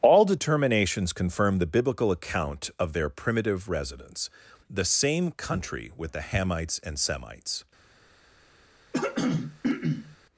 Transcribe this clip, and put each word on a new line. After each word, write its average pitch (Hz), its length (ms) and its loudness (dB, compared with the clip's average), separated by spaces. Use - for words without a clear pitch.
All 180 220 10
determinations 131 880 2
confirm 98 460 0
the 87 80 2
Biblical 120 440 2
account 76 680 -4
of 82 140 -2
their 78 140 -2
primitive 104 640 -2
residence - 600 -6
the 98 160 -2
same 160 460 2
country - 640 -6
with 80 200 -8
the 78 80 -6
Hamites 87 640 -2
and 76 140 -8
Semites. - 680 -6